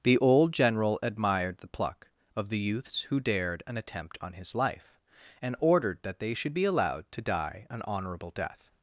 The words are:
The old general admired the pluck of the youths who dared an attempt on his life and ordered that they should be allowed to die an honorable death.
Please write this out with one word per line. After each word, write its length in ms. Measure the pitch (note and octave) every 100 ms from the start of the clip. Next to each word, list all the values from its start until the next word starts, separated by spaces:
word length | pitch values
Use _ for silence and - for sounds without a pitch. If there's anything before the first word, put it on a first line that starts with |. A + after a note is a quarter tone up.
The 140 | B2 B2
old 340 | C3 C3+ E3
general 460 | E3 B2 A2 G#2+ G#2+
admired 560 | A#2+ A2 G#2 F#2+ F#2 F#2
the 80 | -
pluck 420 | - E2+ - - _ _
of 140 | - G2+
the 80 | G#2+
youths 460 | G2+ A2 - -
who 160 | - C#3
dared 420 | B2+ G2+ F2+ F2 -
an 100 | A#2
attempt 400 | - F2 E2 -
on 140 | F#2
his 220 | F#2 F2+
life 420 | A2+ C3 - - _ _ _ - -
and 160 | B2+ B2
ordered 400 | D#3+ F3 A#2 F2
that 160 | G2 F#2+
they 140 | A2
should 200 | A#2 D3
be 120 | D#3+
allowed 460 | G3 F3 F2 C#2 -
to 100 | -
die 460 | A2 F2+ D#2 - -
an 140 | A#2
honorable 460 | - G2+ F#2 F2 F2
death. 400 | - E2 - _ _